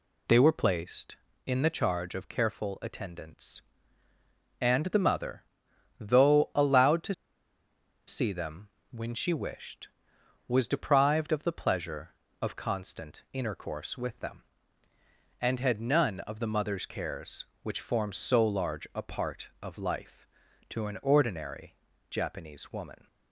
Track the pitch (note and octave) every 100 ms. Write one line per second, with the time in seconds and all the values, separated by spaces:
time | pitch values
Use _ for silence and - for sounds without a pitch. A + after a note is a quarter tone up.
0 | _ _ - A#2+ D3 - G#2+ F2 E2 -
1 | - - _ _ - B2+ D3+ - G#2+ F2
2 | F2 F#2+ - - A2+ - G#2 G2 A2+ -
3 | G2 E2 D#2+ - - - _ _ _ _
4 | _ _ _ _ _ _ B2 B2+ E3 G#3
5 | F3 D#2+ C2+ G#1+ _ _ _ _ _ _
6 | G#2+ B2 C#3+ D3 - - C#3+ C3+ C3 E3+
7 | - F#3+ _ _ _ _ _ _ _ _
8 | - - A2+ F2 D#2+ D#2+ G#2 _ _ A2+
9 | A#2 A#2+ - D#3 F#2+ - - - - _
10 | _ _ _ _ - B2+ A#2+ C3+ - C#3
11 | C#3 D#3 D3+ D3+ - - - F#2 E2+ D#2
12 | E2 _ _ _ A2 - - G2 F2+ -
13 | D#2 - _ C3 A#2+ F#2+ - D2+ - -
14 | B2 - E2+ F2+ _ _ _ _ _ _
15 | _ _ _ _ B2 B2+ C3 G#2+ A#2 D3+
16 | C3+ F#2 - A2 A2 G#2+ G2+ G2 - G#2+
17 | E2 C#2+ D#2 - - _ A2 - - A#2
18 | G#2 - - A#2+ A2 G2 E2+ D#2 - A2+
19 | - - E2 C#2+ - _ G2+ E2+ F#2 E2
20 | - - _ _ _ _ _ A2+ G#2+ G2+
21 | C#3 D3 B2 E2+ D2 D2 E2 _ _ _
22 | _ - E2 - D#2+ D2 - G#2+ D#2+ -
23 | - _ _